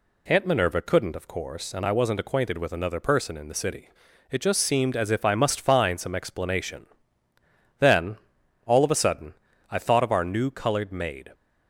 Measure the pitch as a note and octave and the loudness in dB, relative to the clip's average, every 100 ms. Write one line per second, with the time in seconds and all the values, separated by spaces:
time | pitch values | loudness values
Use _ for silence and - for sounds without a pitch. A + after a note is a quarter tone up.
0 | _ _ - F3 F#3 C#3+ F2 F2 - F3 | _ _ 0 0 2 2 2 0 2 2
1 | G2 E2 - F2+ C#2 E2 - G2 G2 G#2+ | 2 -8 -10 -10 -8 -10 -10 -4 0 0
2 | A#2 G#2+ - C3+ A2+ E2+ E2 E2+ F2 E2+ | 0 -2 -2 -2 -2 -4 -6 -4 -4 -2
3 | - C#3+ - D#2+ D2+ D2+ G2 - - _ | 0 0 -2 -12 -10 -6 -6 -8 -18 _
4 | _ _ _ C3 G3 G3+ - C#3 C3 A#2+ | _ _ _ -4 -2 0 0 2 2 0
5 | G#2+ G#2+ G#2+ G#2 C#3 - - C3 G2 F2 | 0 0 2 2 0 0 2 4 2 -2
6 | F#2 F#2 - - F2+ F#2 - - - _ | -6 -8 -8 -8 -4 -2 -4 -14 -20 _
7 | _ _ _ _ _ _ _ _ C#3 F#2+ | _ _ _ _ _ _ _ _ 4 4
8 | F2 A2 _ _ _ _ - B2 D3 D3+ | 2 -12 _ _ _ _ 2 4 4 2
9 | G2 D#2 D2+ _ _ _ _ G2 - A#2 | 0 -2 -10 _ _ _ _ -6 2 2
10 | A#2+ G2+ F2 G#2 C3+ - A#2+ G#2 G2+ F#2+ | 4 0 0 -2 -4 -2 -2 -2 -4 -6
11 | E2+ C2+ - - _ _ | -6 -8 -18 -20 _ _